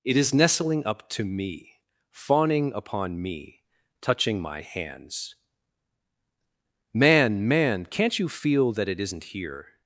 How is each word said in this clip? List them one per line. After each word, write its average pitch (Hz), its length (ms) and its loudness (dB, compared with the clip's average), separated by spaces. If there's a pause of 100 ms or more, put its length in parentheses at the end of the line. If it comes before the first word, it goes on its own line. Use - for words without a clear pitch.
It 127 140 2
is 139 160 4
nestling 160 520 4
up - 240 -4
to - 140 -4
me, 95 600 -6 (260)
fawning 151 640 0
upon 95 480 -4
me, 85 420 -8 (380)
touching 110 400 0
my 78 200 -8
hands. 67 720 -12 (1600)
Man, 120 540 4
man, 127 380 2
can't 226 320 -2
you 185 100 0
feel 143 440 2
that 104 180 -2
it 92 100 -4
isn't 92 260 -6
here?" 73 600 -12